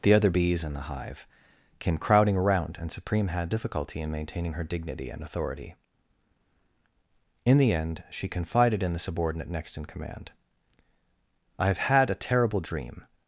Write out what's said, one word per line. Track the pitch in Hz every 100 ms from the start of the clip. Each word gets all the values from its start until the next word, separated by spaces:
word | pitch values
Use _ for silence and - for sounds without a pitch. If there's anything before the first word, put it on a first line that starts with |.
The | 104
other | 104 101
bees | 90 87 87
in | 80
the | 71 65
hive | 69 58 - - _ _ _ _ _
came | - 80
crowding | - 107 107 95
around, | 95 95 80 -
and | 82
Supreme | - - 107 98
had | 87 85
difficulty | 113 - 78 76 82
in | 78
maintaining | 78 78 85 85
her | 80
dignity | 80 87 80 69 65
and | 69
authority. | 73 85 73 69 60 - _ _ _ _ _ _ _ _ _ _ _ _ _ _ _ _
In | - 139
the | 131
end | 82 80 82 -
she | - 98
confided | 90 85 117 120 104
in | 90
the | 85
subordinate | - 85 82 80 76
next | 82 - -
in |
command: | 76 - - - - _ _ _ _ _ _ _ _ _ _ _ _ -
"I | 98
have | 95
had | - 135 127
a | 98
terrible | - 123 120 104
dream. | 82 80 62 - - _